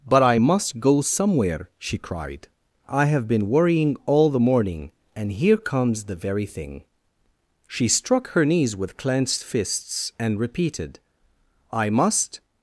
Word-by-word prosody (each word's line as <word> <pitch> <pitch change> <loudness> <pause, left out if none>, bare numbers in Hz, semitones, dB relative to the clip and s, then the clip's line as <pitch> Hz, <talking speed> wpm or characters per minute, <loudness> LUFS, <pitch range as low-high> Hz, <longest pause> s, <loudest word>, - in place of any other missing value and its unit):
"But 135 +2 +6
I 120 -2 +5
must 130 - +2
go 140 +4 +4
somewhere!" 140 - 0
she - - -6
cried. 70 0 -11 0.4
"I 145 +2 +1
have 145 -6 0
been 110 -4 0
worrying 155 0 +3
all 150 +2 +5
the 135 -4 -1
morning, 105 - 0 0.2
and 105 -2 -6
here 200 - +4
comes 125 - -2
the 100 -2 -8
very 100 +4 -4
thing." 70 -8 -13 0.8
She 120 - -2
struck 255 - +2
her 165 -3 +2
knees 145 - +1
with 95 -2 -7
clenched 130 -1 -1
fists, - - -3
and 110 -3 -3
repeated: 120 - -5 0.7
"I 110 -1 -2
must! 190 - +1
125 Hz, 145 wpm, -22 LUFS, 105-150 Hz, 0.8 s, But